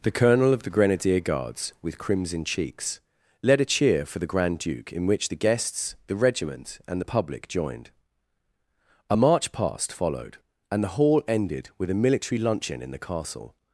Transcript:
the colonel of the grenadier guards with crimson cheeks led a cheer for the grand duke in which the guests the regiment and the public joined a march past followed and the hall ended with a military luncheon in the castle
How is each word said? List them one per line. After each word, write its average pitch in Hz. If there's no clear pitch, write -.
the 113
colonel 123
of 123
the 98
grenadier 95
guards 67
with 82
crimson 87
cheeks -
led 139
a 135
cheer 98
for -
the 85
grand 87
duke 67
in 87
which 98
the -
guests -
the 101
regiment 90
and 90
the 90
public 80
joined 65
a 107
march 139
past -
followed 65
and 104
the 98
hall 147
ended 92
with 90
a 95
military 120
luncheon 104
in 65
the 65
castle 73